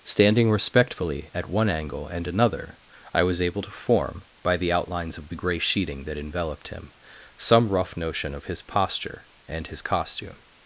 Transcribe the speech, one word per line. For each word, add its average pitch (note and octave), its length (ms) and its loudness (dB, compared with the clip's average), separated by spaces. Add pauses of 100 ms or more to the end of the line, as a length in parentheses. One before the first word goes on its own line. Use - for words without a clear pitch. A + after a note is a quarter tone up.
Standing A2 460 4
respectfully F#2 800 2
at - 180 -6
one G#2+ 200 2
angle D2+ 380 -2
and E2+ 200 -4
another, F#2+ 520 0 (340)
I E2 80 4
was F2+ 200 2
able F2 200 0
to - 100 -12
form, - 540 0 (160)
by F2+ 160 2
the E2+ 140 0
outlines E2+ 480 -2
of D#2 100 -14
the E2 60 -6
grey F2 240 0
sheeting D2 460 0
that D2 120 -4
enveloped D2+ 520 -6
him, - 240 -12 (440)
some A#2 320 6
rough F#2 260 0
notion D#2+ 380 -4
of C#2 120 -10
his F2 180 -6
posture - 640 -2 (200)
and D#2+ 200 -8
his - 160 -6
costume. - 540 -4 (280)